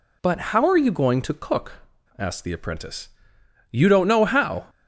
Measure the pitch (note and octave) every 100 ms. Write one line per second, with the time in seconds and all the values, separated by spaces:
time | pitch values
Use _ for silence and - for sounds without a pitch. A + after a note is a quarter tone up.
0 | _ _ F#3 E3+ - G#3+ D#4+ F4+ C4+ E3
1 | C3 B2+ - D3+ - - - - _ _
2 | _ - F#2+ - F2+ E2+ - D#2 D#2 -
3 | - _ _ _ _ _ _ A2+ F#3+ G3
4 | F#3 A3+ A3 C4 B3 F2 - _